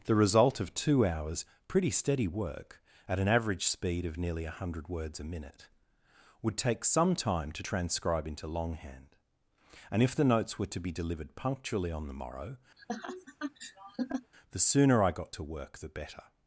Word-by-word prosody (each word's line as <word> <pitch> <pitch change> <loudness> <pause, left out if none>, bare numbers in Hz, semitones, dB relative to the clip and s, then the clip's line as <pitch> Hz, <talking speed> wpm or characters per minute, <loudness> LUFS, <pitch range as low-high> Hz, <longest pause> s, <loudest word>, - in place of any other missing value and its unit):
The 115 - +4
result 110 +5 +7
of - - -5
two 140 -6 +4
hours' 80 -2 -3 0.2
pretty 190 -3 +2
steady 140 -7 +2
work 80 - -7 0.3
at 95 - -1
an 95 - +1
average 105 -4 +3
speed 90 -2 0
of 85 -2 -6
nearly 85 -2 -4
a 80 0 -9
hundred 85 -4 -7
words 80 -3 -7
a - - -10
minute, 80 0 -11 0.7
would - - -2
take - - 0
some 170 +3 +5
time 80 - -1
to 80 - -8
transcribe 85 -4 -1
into 80 0 -9
longhand; 80 -4 -8 0.7
and 105 - +2
if 125 0 +4
the 155 - +4
notes 115 -6 +3
were - - -4
to - - -5
be 90 0 -6
delivered 85 -3 -6
punctually 130 -9 -3
on 75 -1 -7
the 70 - -10
morrow, 65 - -10 2.0
the - - -7
sooner 135 -6 +7
I 90 - +5
got - - -10
to - - -8
work 75 -2 -11
the - - -12
better. - - -12
85 Hz, 170 wpm, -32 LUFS, 80-115 Hz, 2.0 s, result